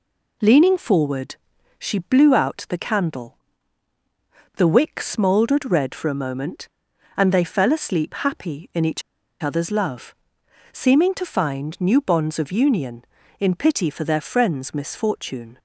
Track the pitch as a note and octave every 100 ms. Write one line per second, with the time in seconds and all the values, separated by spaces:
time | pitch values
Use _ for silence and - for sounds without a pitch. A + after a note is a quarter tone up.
0 | _ _ _ _ G#3 C4+ F#4 F#4 - F3+
1 | C#3+ C3+ C3 - _ _ _ _ - -
2 | - C4 D4 A#3 C3+ - - F3+ - G#3
3 | E3+ C#3 A#2+ _ _ _ _ _ _ _
4 | _ _ _ _ _ - E3+ F3+ D4+ -
5 | - - G3 G3+ A3+ C#4+ B3 F3 C3 -
6 | D#3 C#3 C3 B2+ D3 C#4 - _ _ _
7 | _ - F#3+ F#3 F3 - G3+ D#4 - E3+
8 | D#3 - C#4 - F3+ C#3+ F3+ E3+ D#3+ -
9 | - _ _ _ D3 E3 E3+ G#3 F3 B2
10 | - _ _ _ _ _ _ - C4 C#4
11 | F4+ F#4 F#4 - D3+ C#3 D3 - F3+ B3+
12 | - E3 D#3 D#3+ D3 G3 C#4+ G#3 C3 A#2+
13 | _ _ _ _ G3 F3+ D#4+ - E3 -
14 | D#3 D#3 - B3 A3+ C#3 C3 D3 C#3+ -
15 | G#3+ - - B2+ A2+ B2+